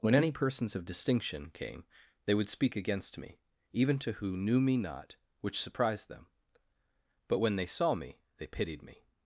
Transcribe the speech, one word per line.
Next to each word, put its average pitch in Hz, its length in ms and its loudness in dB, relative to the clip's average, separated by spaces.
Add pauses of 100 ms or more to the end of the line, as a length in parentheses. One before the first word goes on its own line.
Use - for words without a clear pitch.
When 110 140 4
any 156 160 6
persons 135 440 -2
of 90 80 -4
distinction 85 680 -2
came, - 340 -10 (400)
they 104 80 4
would 104 160 2
speak - 260 0
against 98 420 -2
me; - 200 -12 (340)
even 135 280 2
to 117 140 -4
who 98 220 -2
knew 104 240 4
me 131 160 4
not, 80 400 -4 (260)
which - 200 -2
surprised 110 480 -2
them. - 180 -16 (1000)
But 95 120 2
when 107 160 4
they 92 120 0
saw 165 280 2
me 73 240 -10 (180)
they - 100 -8
pitied 80 340 -4
me. - 220 -18 (220)